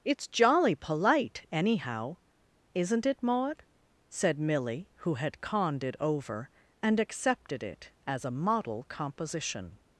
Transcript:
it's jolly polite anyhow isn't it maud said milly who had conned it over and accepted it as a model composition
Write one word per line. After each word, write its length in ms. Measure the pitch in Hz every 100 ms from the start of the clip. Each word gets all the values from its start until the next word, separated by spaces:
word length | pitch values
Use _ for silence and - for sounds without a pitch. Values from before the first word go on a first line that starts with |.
it's 240 | 240 285 -
jolly 460 | - 233 320 294
polite 720 | 151 - 156 208 302 135 - -
anyhow 640 | 156 196 220 131 113 120 170 _ _ _ _ _
isn't 320 | 180 175 233
it 160 | 262 277
maud 420 | 240 247 269 311 - _ _ _ _
said 300 | - 185 147
milly 500 | 156 151 120 123 190
who 180 | _ 175
had 280 | 123 151 -
conned 420 | - 214 175 143
it 120 | 131 -
over 500 | 151 147 127 107 123 _ _ _
and 180 | 220 220
accepted 640 | 220 - 262 247 - 135
it 300 | 104 80 - _ -
as 180 | 131
a 60 | 131
model 560 | 127 185 226 120 107 131
composition 920 | - 143 - 160 165 - 107 92 107 _